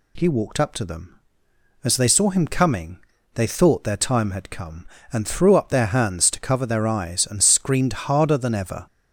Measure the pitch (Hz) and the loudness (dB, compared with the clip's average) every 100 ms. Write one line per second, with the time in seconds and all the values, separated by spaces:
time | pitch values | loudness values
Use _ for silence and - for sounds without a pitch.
0 | _ - 175 127 104 - 151 - 92 82 | _ -2 0 0 -2 -2 -4 -4 -8 -10
1 | 87 _ _ _ _ _ _ _ 127 - | -14 _ _ _ _ _ _ _ -4 2
2 | 120 - 202 190 156 - 175 101 80 90 | 2 4 2 2 0 2 2 2 -6 -16
3 | _ _ _ - 113 - 180 123 - 101 | _ _ _ -4 -2 4 4 4 -2 -2
4 | - 120 104 95 - - 85 82 - - | 0 0 0 -6 -10 -12 -12 -14 -16 -20
5 | - 117 101 - 180 180 - 135 110 123 | -6 -4 -4 2 4 4 4 0 2 0
6 | 110 87 - - - 131 123 113 110 107 | 0 0 -2 -2 -4 -2 0 0 0 -2
7 | 85 87 - 101 - - - 131 131 - | -4 -4 -4 0 2 2 0 0 0 -4
8 | - 143 156 143 120 107 92 80 - _ | -2 0 2 0 0 -4 -4 -10 -14 _
9 | _ | _